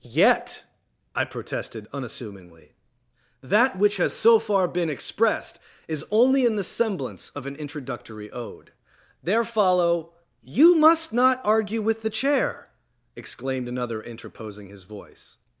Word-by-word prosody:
"Yet," - - +1 0.5
I - - 0
protested 110 -2 -6
unassumingly, 100 - -8 0.7
"that 210 - +2
which 205 +1 +2
has 175 - +2
so 230 0 +5
far 200 -4 +1
been 175 -2 -2
expressed 145 - 0 0.3
is 155 -1 -2
only 255 +5 +4
in 230 -2 +2
the 200 - -1
semblance 195 - -1
of - - -9
an 140 0 -6
introductory 135 -8 -8
ode. 120 -2 -10 0.5
There 220 +7 +1
follow" 180 -7 +1 0.3
"You 295 - +5
must 320 -1 +5
not 255 +2 +3
argue 220 +1 +1
with 225 +1 -1
the 220 - -2
Chair," 270 +5 0 0.5
exclaimed 130 -1 -4
another 120 -3 -4
interposing 110 -3 -11
his 100 -2 -15
voice. 105 +1 -13
175 Hz, 130 wpm, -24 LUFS, -, 0.7 s, so